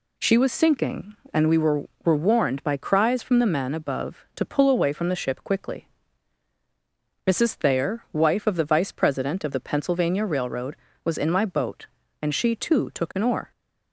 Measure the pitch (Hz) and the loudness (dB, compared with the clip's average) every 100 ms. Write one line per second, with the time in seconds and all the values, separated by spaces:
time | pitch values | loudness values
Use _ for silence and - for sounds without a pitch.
0 | _ _ - 233 254 - 320 294 131 71 | _ _ 2 4 2 2 2 2 0 -4
1 | 185 - - 160 156 160 156 147 - _ | -10 -20 -4 0 2 4 2 0 -4 _
2 | 170 151 170 233 147 135 151 143 - 196 | 0 2 2 2 2 -2 -2 -4 0 2
3 | 226 247 - 240 233 151 131 156 156 127 | 2 0 0 2 2 0 -2 -4 -4 -4
4 | 135 - _ - 185 - 269 247 143 147 | -6 -10 _ -6 -2 2 4 4 0 0
5 | 175 185 - 135 - 196 - - _ _ | -4 -2 -4 -6 -4 -4 -4 -12 _ _
6 | _ _ _ _ _ _ _ _ _ _ | _ _ _ _ _ _ _ _ _ _
7 | _ _ - 185 233 - 143 131 143 226 | _ _ -2 0 -2 0 0 0 -2 -6
8 | _ 151 156 160 - 175 151 156 196 - | _ 0 2 2 -2 -2 2 0 0 0
9 | 156 135 135 185 143 135 - 151 - 175 | 0 0 -4 -2 -2 -4 -2 -2 0 -2
10 | 170 190 214 143 127 123 127 151 _ _ | 0 -2 -2 -4 -4 -6 -6 -10 _ _
11 | - 156 160 180 214 151 117 - - _ | -6 -2 0 0 0 -2 -4 -6 -20 _
12 | _ _ 151 143 233 233 - 277 135 - | _ _ -4 -2 -2 -2 0 0 0 -4
13 | - 185 233 160 - _ _ _ _ | -4 -2 -2 -2 -6 _ _ _ _